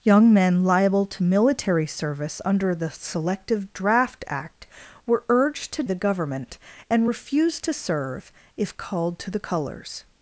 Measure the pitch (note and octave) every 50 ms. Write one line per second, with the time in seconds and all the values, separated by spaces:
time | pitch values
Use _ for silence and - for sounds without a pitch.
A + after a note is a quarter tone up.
0 | _ A3 G3+ G#3 A3+ A#3 G#3+ G3+ F#3 F#3 F3+ F3+ F#3 F#3 F3+ F#3 G3 G3 F#3+ G3
1 | G3+ G3 - - F3+ F3 F#3 G3+ A3 C4+ C#4+ - - G3+ F3+ D#3+ D#3 D3+ - -
2 | D#3+ D3 D3 C#3+ D3 D3+ - - - F#3+ G3 G3 F#3+ F#3 F3 D#3+ E3 D#3 - -
3 | - - - E3+ D#3 F3 F#3+ - _ - A#3 G#3 G3 G3 _ - F#3+ G3+ A3 A#3+
4 | B3+ - - _ - - C#3+ C3+ C#3+ E3+ _ _ - _ - - - - - -
5 | _ - A#3 - - - A#3+ B3 C4+ D4 D4 - - - - - C4+ G3+ F#3+ F3+
6 | - G3+ G3 F#3 E3 C#3+ C3+ C3+ B2 _ - - - - - - - _ A3+ A3+
7 | A3+ A#3 A#3 - - - C#4 D4 D#4+ E4+ D#4+ - - - D4+ - - - E3+ D3
8 | C3 C3+ C3 F3+ - - _ - _ _ _ - G3+ - - - - - G3+ F3
9 | E3+ F3 F3 - - F#3+ F#3 G#3 - - F#3 E3 D3 C3 - - - - - -
10 | - _ _ _